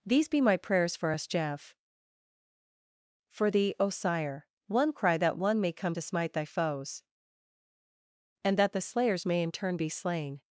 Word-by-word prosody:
These 275 +9 +4
be 300 -3 +2
my 210 -7 +6
prayers 175 -3 +1
for 165 -2 -1
us; 155 -1 -3
jeff 150 -4 -3 1.5
for 210 -1 +1
thee, 200 -1 +2
O 200 0 +3
sire, 160 -6 -3 0.2
one 260 +9 +3
cry 180 - +2
that 165 0 +1
one 210 +3 +2
may 175 -2 +1
come 175 0 -3
to 170 0 -4
smite 170 0 -3
thy 155 -2 -2
foes. 150 -4 -4 1.4
And 195 0 +2
that 200 0 +5
the 195 - -1
slayers 220 -4 0
may 175 -1 +1
in 165 - -2
turn 185 0 -3
be 160 -2 -2
slain. 155 -5 -4
175 Hz, 170 wpm, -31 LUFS, 165-200 Hz, 1.5 s, my